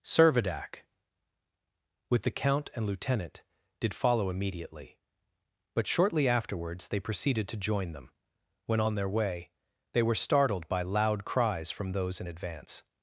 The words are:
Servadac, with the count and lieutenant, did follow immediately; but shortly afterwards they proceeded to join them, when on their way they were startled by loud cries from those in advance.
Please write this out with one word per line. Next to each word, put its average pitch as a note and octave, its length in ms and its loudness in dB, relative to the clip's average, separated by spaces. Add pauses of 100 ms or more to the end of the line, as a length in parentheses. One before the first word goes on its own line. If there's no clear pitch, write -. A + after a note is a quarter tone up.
Servadac, A#2 760 4 (1300)
with A#2 140 2
the A2+ 80 0
count C#3 440 -2
and A2 120 -2
lieutenant, G2+ 560 -4 (360)
did A2 140 0
follow A#2 360 2
immediately; F2 680 -6 (760)
but A2+ 140 0
shortly E3 400 2
afterwards F2+ 600 -2
they G#2 120 0
proceeded A2 480 0
to A2+ 100 -8
join G2 340 -2
them, C#2 200 -12 (540)
when A2+ 140 2
on A2 160 2
their G2 140 0
way F#2+ 420 -2 (420)
they A#2+ 80 4
were A2+ 140 4
startled B2 520 2
by F#2 140 0
loud G#2 420 0
cries G#2 460 0
from F#2+ 220 -4
those F#2 280 0
in F#2 80 -6
advance. E2 580 -8 (200)